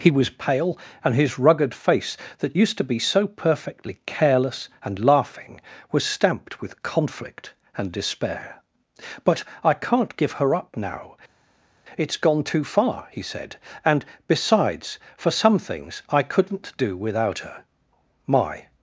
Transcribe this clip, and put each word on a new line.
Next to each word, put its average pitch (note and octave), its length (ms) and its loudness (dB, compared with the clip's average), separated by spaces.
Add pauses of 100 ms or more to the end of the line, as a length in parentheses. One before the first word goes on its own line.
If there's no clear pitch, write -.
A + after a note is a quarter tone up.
He F3 100 8
was C3+ 180 2
pale, D#3 500 -2 (240)
and C3 100 2
his C3 240 0
rugged D3 380 4
face, - 420 0 (220)
that C#3+ 180 -2
used G3 240 2
to - 60 -2
be B2 160 -2
so G3 260 0
perfectly - 800 -4
careless C3 640 2 (160)
and G2+ 200 -6
laughing, - 560 0 (300)
was D3+ 160 0
stamped - 540 -2
with - 240 -12
conflict - 680 -6 (240)
and G2 140 -4
despair. - 720 -8 (640)
"But - 180 2 (220)
I D#3+ 100 4
can't - 420 -2
give - 220 -2
her C#3+ 160 2
up - 220 -6
now; G2 400 -8 (800)
it's - 200 -4
gone D#3 260 2
too D3+ 220 -2
far," - 480 0
he G2 100 -10
said. - 320 -10 (300)
"And, D3+ 200 4 (220)
besides, D3 720 0 (180)
for - 140 0
some A3 300 4
things D2 480 -10
I C#3+ 160 4
couldn't - 520 -2
do G2+ 200 0
without G#2+ 420 -2
her." - 240 -14 (640)
"My A#2+ 400 0 (160)